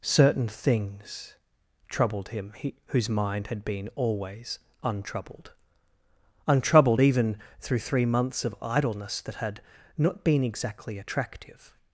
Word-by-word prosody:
Certain 140 -4 +6
things 105 -3 -3 0.5
troubled 105 -5 -1
him 105 -2 -7
he, 140 - -6
whose 120 -5 +1
mind 105 -2 -1
had 105 -3 -6
been 100 -1 -5
always 110 -2 -3 0.3
untroubled 105 -5 -6 1.0
untroubled 135 -3 +7
even 125 -6 +4 0.2
through 125 - -1
three 120 +2 +1
months 125 +3 +1
of 115 -5 -3
idleness 115 -5 -1
that - - -10
had - - -5 0.4
not 180 +5 +1
been 150 -5 +4
exactly 110 -2 -5
attractive. 100 - -7
115 Hz, 120 wpm, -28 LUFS, 105-130 Hz, 1.0 s, untroubled